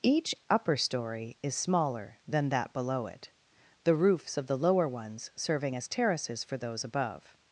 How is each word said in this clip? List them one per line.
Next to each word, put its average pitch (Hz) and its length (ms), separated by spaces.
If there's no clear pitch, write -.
Each 285 300
upper 175 280
story 113 640
is 139 120
smaller 131 600
than 147 220
that 131 240
below 127 340
it, - 260
the 170 100
roofs 170 440
of 135 100
the 135 80
lower 170 320
ones 113 480
serving 139 400
as 123 140
terraces 175 560
for - 120
those 117 280
above. 120 500